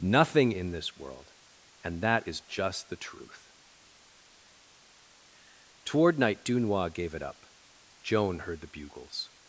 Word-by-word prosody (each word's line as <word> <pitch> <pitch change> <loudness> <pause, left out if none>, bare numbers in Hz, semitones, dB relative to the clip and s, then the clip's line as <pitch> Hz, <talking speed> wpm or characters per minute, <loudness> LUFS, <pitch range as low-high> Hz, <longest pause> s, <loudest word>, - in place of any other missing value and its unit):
Nothing 145 - +6
in 90 -4 -4
this 85 -2 -6
world, 65 -2 -15 0.5
and 85 0 -6
that 115 0 +3
is - - -5
just - - -3
the - - -7
truth. - - -14 2.3
Toward 165 +2 +5
night 110 -7 +2
Dunois 105 -9 +1
gave 85 -1 -5
it 80 - -7
up. 70 - -11 0.5
Joan 100 -6 +1
heard 80 0 -8
the 80 -2 -15
bugles. 75 -1 -9
95 Hz, 125 wpm, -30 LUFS, 85-115 Hz, 2.3 s, Nothing